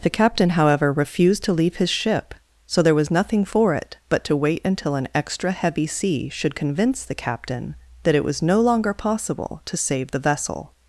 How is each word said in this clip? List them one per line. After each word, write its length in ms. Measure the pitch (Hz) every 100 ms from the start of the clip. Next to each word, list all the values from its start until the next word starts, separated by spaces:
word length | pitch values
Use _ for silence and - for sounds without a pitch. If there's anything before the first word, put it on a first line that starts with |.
The 80 | 170
captain, 420 | - 220 - 180
however, 400 | 170 151 147 143
refused 520 | 139 147 - 175 208
to 100 | -
leave 220 | 165 170
his 140 | - 180
ship, 440 | - 220 180 - - _ _
so 160 | _ -
there 140 | 165
was 160 | 151 151
nothing 340 | 170 202 214
for 300 | 196 220 220
it 220 | 143 - - _
but 140 | -
to 100 | -
wait 260 | 147 147 170
until 300 | 190 190 151
an 120 | 143 135
extra 380 | 151 - - 185
heavy 340 | 185 175 165
sea 440 | 160 - 196 143 131
should 260 | - 151
convince 500 | - 147 143 233 262
the 100 | -
captain 600 | - - 117 - 123 - 151 - -
that 120 | 175
it 80 | 147
was 180 | - 143
no 200 | 165 202
longer 340 | 240 233 214
possible 680 | 202 208 220 - 147 - -
to 120 | - 175
save 360 | - 135 131
the 80 | 139
vessel. 520 | 143 147 - - - _